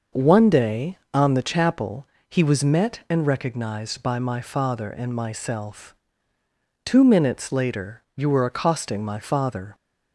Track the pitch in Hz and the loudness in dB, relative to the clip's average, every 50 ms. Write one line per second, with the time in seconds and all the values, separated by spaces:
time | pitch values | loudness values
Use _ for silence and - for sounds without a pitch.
0 | _ _ _ 135 135 147 180 220 226 220 165 139 120 110 107 113 135 170 190 _ | _ _ _ 2 4 6 8 8 8 6 6 4 2 0 -4 -4 -6 -8 -10 _
1 | _ _ - 139 143 139 131 131 120 - - 170 165 170 160 - 117 101 101 131 | _ _ 0 2 2 4 2 0 -2 -2 -2 0 0 0 0 -2 -8 -6 -8 -10
2 | - _ _ _ _ _ - 180 165 143 147 127 139 143 151 165 202 240 - - | -14 _ _ _ _ _ 0 0 2 2 2 2 2 2 2 2 0 -2 -4 -12
3 | _ _ 165 165 156 143 139 127 - 131 117 123 117 110 107 107 110 110 - - | _ _ -2 0 0 0 -2 -2 -4 -8 -6 -6 -6 -6 -6 -8 -8 -10 -12 -6
4 | - 131 123 120 127 123 120 120 120 - - 139 135 131 123 113 110 101 - - | -4 -4 -4 -2 -4 -4 -4 -6 -8 -6 -4 -2 -2 -2 -2 -4 -6 -10 -8 -8
5 | 123 123 120 117 117 110 107 - - - 117 107 104 107 101 - - - _ _ | -8 -6 -6 -6 -6 -6 -8 -8 -8 -6 -6 -6 -8 -12 -14 -18 -20 -20 _ _
6 | _ _ _ _ _ _ _ _ _ _ _ _ _ _ _ _ _ - - 254 | _ _ _ _ _ _ _ _ _ _ _ _ _ _ _ _ _ 2 4 6
7 | 269 254 226 175 151 127 110 - - - 135 131 131 123 113 104 92 98 113 - | 8 8 6 6 4 2 0 -4 -8 -4 -2 -2 -2 -2 -4 -6 -10 -10 -14 -18
8 | _ _ _ - 139 147 143 131 123 123 _ - - 170 165 - - - 113 101 | _ _ _ -4 -2 0 2 2 0 -2 _ -2 0 0 0 -2 -6 -6 -6 -6
9 | 107 104 104 107 - - 151 139 135 131 - 95 95 104 - _ _ _ _ _ | -6 -6 -8 -8 -4 -4 -2 -2 -2 -4 -6 -8 -12 -12 -18 _ _ _ _ _
10 | _ _ | _ _